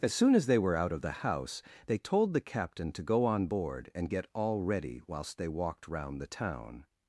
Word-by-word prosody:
As - - +3
soon 250 +3 +7
as 215 - +7
they 125 -3 +7
were 95 -5 +3
out 85 +1 +1
of 80 - -4
the - - -4
house, - - -2 0.3
they 115 -2 +1
told 200 0 +3
the 145 - +3
captain - - -5
to - - -8
go 115 +2 +4
on 105 -5 +2
board 85 -11 -3
and 85 -1 -4
get 95 -2 -2
all 110 -1 0
ready 90 -11 -2
whilst 75 +5 -8
they 85 -3 -3
walked 80 0 -4
round 70 -4 -6
the 70 - -7
town. - - -7
90 Hz, 230 wpm, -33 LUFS, 80-110 Hz, 0.3 s, soon